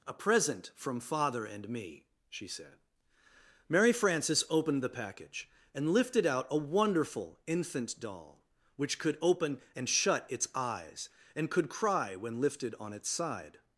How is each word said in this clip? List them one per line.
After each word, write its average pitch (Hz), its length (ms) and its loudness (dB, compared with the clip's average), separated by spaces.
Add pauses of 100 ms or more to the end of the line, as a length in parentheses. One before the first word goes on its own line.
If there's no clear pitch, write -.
''A 131 100 -10
present 156 560 2
from 123 260 -6
father 135 460 -2
and 104 240 -12
me," 101 380 -10 (200)
she - 200 -12
said. 76 320 -14 (880)
Mary 214 240 8
Frances 165 560 2
opened 156 320 4
the 123 160 -4
package 98 500 -10 (280)
and 147 180 0
lifted 240 320 4
out 131 240 2
a 151 80 0
wonderful 151 880 0
infant 151 540 -2
doll 85 420 -12 (360)
which 139 200 -2
could 151 240 0
open 170 400 2 (140)
and 127 140 -4
shut - 400 2
its - 260 -2
eyes 107 540 -4 (260)
and - 160 -2
could 165 180 2
cry 160 460 0
when 117 260 -6
lifted 135 380 -2
on 104 140 -10
its 104 160 -8
side. 107 500 -6 (200)